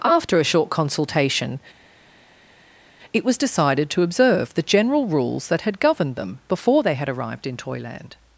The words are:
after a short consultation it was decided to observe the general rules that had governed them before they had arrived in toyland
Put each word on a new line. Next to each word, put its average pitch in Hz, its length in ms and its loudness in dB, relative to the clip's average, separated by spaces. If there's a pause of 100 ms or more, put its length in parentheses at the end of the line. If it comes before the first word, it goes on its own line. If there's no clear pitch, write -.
after 330 360 2
a 156 40 4
short 156 280 2
consultation 139 880 -2 (1500)
it 226 100 2
was 254 140 0
decided 147 540 0
to 180 100 0
observe 180 540 2
the 165 80 0
general 247 420 2
rules 131 440 -2
that 165 120 0
had 202 180 -4
governed 185 360 0
them 98 320 -10
before 247 340 2
they 185 140 0
had 135 140 -4
arrived 123 360 -8
in 131 100 -6
toyland 120 600 -12 (220)